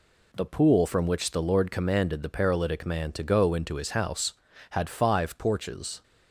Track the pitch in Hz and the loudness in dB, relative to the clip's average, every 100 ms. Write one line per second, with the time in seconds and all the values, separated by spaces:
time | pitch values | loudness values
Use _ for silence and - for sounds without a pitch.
0 | _ _ _ - 90 - 151 107 85 95 | _ _ _ -6 -6 4 6 6 4 2
1 | 85 87 - 85 82 98 90 - 90 98 | 0 0 -2 -2 2 2 0 -2 0 2
2 | 92 78 78 - 98 87 85 80 87 82 | 0 -2 -6 0 0 2 -2 -4 -4 -4
3 | 78 - 82 104 92 85 80 76 73 113 | -4 -6 2 4 4 2 -4 -6 -4 -4
4 | 101 - - _ _ - - - 85 - | -4 -4 -6 _ _ -20 -6 -4 -4 0
5 | 117 98 82 - 113 104 - - - - | 2 2 -2 -2 -2 -2 -6 -10 -12 -14
6 | _ _ _ | _ _ _